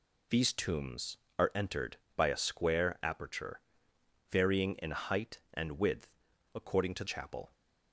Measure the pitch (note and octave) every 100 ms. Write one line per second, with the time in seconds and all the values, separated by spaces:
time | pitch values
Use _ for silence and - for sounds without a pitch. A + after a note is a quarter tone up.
0 | _ _ _ A#2+ B2 - - D#2+ C2+ B1
1 | - - _ - F2 G2 G2+ D2 A#1+ -
2 | _ - D#2 C2 - - E2+ E2 F2+ -
3 | D#2+ - E2+ - - - _ _ _ _
4 | _ _ _ F#2+ F#2+ G2 F#2+ F#2 E2 D2
5 | - G2 A2+ - _ - E2 D2 G2 C#2+
6 | - _ _ _ _ - - B2 F2+ F#2
7 | G2+ - - - - _ _ _ _